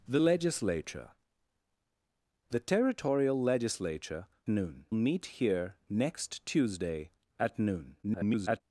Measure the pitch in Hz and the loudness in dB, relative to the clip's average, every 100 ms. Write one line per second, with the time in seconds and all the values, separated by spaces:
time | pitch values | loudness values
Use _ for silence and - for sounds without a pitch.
0 | - 139 165 175 170 - 104 82 - - | 0 2 4 4 0 0 0 -2 -4 -12
1 | 57 _ _ _ _ _ _ _ _ _ | -14 _ _ _ _ _ _ _ _ _
2 | _ _ _ _ _ 117 - 196 262 240 | _ _ _ _ _ -4 2 2 2 0
3 | 143 139 135 135 123 127 117 - 90 78 | 0 2 2 2 2 2 0 -2 -4 -6
4 | - 80 98 _ - 104 90 67 71 110 | -8 -10 -10 _ -2 0 -2 -8 -4 0
5 | 120 180 - - 117 92 90 - _ 104 | 0 0 -6 -2 2 2 -2 -8 _ -2
6 | 143 - - - - 160 117 90 87 80 | -2 -4 -12 -10 -2 0 0 0 -4 -4
7 | 76 _ _ - 117 - 104 92 67 69 | -8 _ _ -4 -2 0 0 0 -6 -8
8 | 104 104 104 113 95 113 _ | -4 0 0 0 0 -2 _